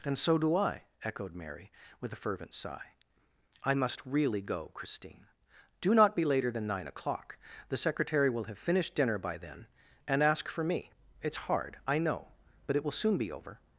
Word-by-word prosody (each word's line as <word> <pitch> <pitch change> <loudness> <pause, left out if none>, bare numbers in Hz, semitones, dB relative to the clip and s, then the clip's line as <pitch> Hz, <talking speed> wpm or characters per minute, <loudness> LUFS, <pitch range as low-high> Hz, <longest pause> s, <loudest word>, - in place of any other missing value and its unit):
"And 140 -1 -1
so 165 +4 +6
do 160 +1 +3
I," 200 +2 +1 0.2
echoed 100 -5 -6
Mary, 75 -4 -11 0.3
with - - -7
a - - -7
fervent - - -6
sigh." - - -4 0.7
I 135 - +3
must 135 0 0
really 130 -6 +1
go, 100 - -5
Christine. - - -8 0.5
Do 195 - +4
not 215 -2 +8
be 165 - +2
later 135 -4 +2
than 115 -2 -4
nine 95 -3 -3
o'clock, - - -6 0.3
the - - -1
Secretary 140 -2 +3
will 120 -3 -3
have 105 -1 -10
finished 175 - +1
dinner 120 -7 +3
by 90 -3 -5
then, 85 -5 -14 0.4
and 140 +2 +3
ask 155 +1 +4
for 165 - -3
me. 175 +2 -2 0.3
It's - - -2
hard, - - -2
I 140 +2 +2
know, 160 -1 -1 0.4
but 140 - 0
it 145 - +2
will 150 - -2
soon 215 +8 +4
be - - -3
over." - - -12
140 Hz, 190 wpm, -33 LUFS, 110-160 Hz, 0.7 s, not